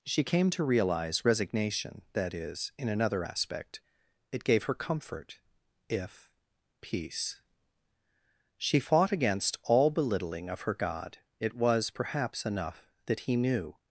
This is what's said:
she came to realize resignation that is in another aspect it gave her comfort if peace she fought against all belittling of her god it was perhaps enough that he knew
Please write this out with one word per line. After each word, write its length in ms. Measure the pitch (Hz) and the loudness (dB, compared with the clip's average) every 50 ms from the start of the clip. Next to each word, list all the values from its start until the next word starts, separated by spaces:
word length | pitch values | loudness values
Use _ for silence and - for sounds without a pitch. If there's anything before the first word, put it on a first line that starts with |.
| _ | _
she 200 | - - - 143 | 0 0 0 2
came 260 | - - 175 185 190 | 2 2 4 4 2
to 120 | - - 160 | 2 0 2
realize 600 | 135 123 117 101 92 87 82 82 82 82 - - | 4 4 4 4 2 2 0 -2 -2 -4 2 2
resignation 760 | 120 113 110 - - - 110 107 104 - - - - - - - _ _ | 2 4 4 0 -2 0 0 0 0 -2 -4 -6 -8 -12 -14 -18 _ _
that 200 | 107 95 90 - | -2 -2 -2 -4
is 380 | 85 80 80 80 - - - _ | -6 -6 -8 -6 -8 -10 -10 _
in 120 | - - 110 | -6 -4 -2
another 340 | 107 107 113 107 107 92 | 0 2 0 2 0 -2
aspect 600 | 85 82 - - - - - 76 - _ - - _ _ _ _ _ _ _ _ _ _ | -4 -4 -4 -6 -6 -4 -6 -10 -10 _ -18 -20 _ _ _ _ _ _ _ _ _ _
it 120 | - 120 - | -8 -2 2
gave 220 | - 117 107 - | 4 4 4 4
her 100 | - 131 | 0 -4
comfort 680 | - - - 160 151 - - 92 80 71 - - _ _ _ _ _ _ _ _ _ _ _ | -4 -2 -4 -4 -4 -4 -8 -10 -12 -12 -14 -20 _ _ _ _ _ _ _ _ _ _ _
if 440 | 117 98 92 92 - - - _ _ _ _ _ _ _ _ _ _ _ | -4 -4 -4 -8 -14 -20 -20 _ _ _ _ _ _ _ _ _ _ _
peace 600 | - - - 92 80 69 - - - - - _ _ _ _ _ _ _ _ _ _ _ _ _ _ _ _ _ _ _ _ _ _ _ _ | -8 -6 -4 -4 -4 -6 -6 -8 -8 -8 -10 _ _ _ _ _ _ _ _ _ _ _ _ _ _ _ _ _ _ _ _ _ _ _ _
she 220 | _ - - - 143 | _ -2 2 2 2
fought 320 | - - 156 160 185 190 | 4 4 4 4 6 4
against 460 | 208 170 135 107 95 98 - - - - _ | 2 2 2 2 2 0 -2 -4 -6 -4 _
all 260 | - 117 127 139 156 | 4 6 6 6 6
belittling 600 | 151 170 147 123 104 90 90 82 87 82 87 90 | 4 2 0 2 0 0 0 -4 -6 -6 -6 -6
of 120 | 92 - | -8 -4
her 140 | - 113 101 | -4 -4 -2
god 440 | - 98 87 82 82 85 85 - - _ _ _ _ | -2 -2 -2 -2 -4 -8 -10 -14 -18 _ _ _ _
it 160 | 110 110 107 | -4 -4 -2
was 360 | 120 117 120 117 113 110 - | 2 2 4 4 2 0 -2
perhaps 540 | _ - 123 - - 147 131 117 - - - | _ -6 -6 -4 -2 -4 -4 -4 -6 -6 -4
enough 420 | 107 101 98 85 80 - - _ _ _ _ _ | -4 -2 -2 -4 -6 -8 -12 _ _ _ _ _
that 140 | - 117 - | -4 -4 -2
he 160 | - - 123 | 0 0 2
knew 400 | 120 123 131 131 107 85 76 - _ _ _ | 2 2 2 0 0 -2 -6 -12 _ _ _